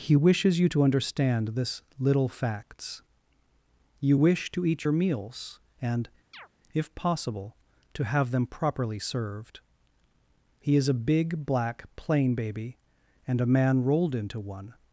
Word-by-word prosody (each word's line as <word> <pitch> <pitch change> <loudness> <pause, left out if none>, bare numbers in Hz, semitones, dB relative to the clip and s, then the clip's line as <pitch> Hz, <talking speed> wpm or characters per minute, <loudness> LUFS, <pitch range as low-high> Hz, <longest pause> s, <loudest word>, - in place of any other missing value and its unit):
He 150 - +4
wishes 180 +4 +5
you 175 -1 +4
to 145 - +2
understand 130 -4 +2
this 125 +1 -3 0.2
little 135 -1 +3
facts. 110 -4 -7 1.0
You 140 0 +4
wish 165 +4 +3
to 180 -2 -3
eat 160 -3 0
your 150 - +1
meals, 150 - -2 0.2
and, 120 -2 -3 0.6
if 155 -1 -3
possible, 120 - -4 0.4
to - - -3
have 135 +1 0
them 125 -2 0
properly 130 -8 -3
served. 110 0 -6 1.0
He 145 0 +1
is 140 -1 +3
a 140 - +4
big, 155 +5 0
black, 120 -3 -2
plain 140 -6 +1
baby 115 +1 -6 0.5
and 125 -1 0
a 125 - +1
man 130 0 +4
rolled 150 +1 +2
into 110 0 -6
one. 100 +2 -12
130 Hz, 140 wpm, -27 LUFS, 115-150 Hz, 1.0 s, wishes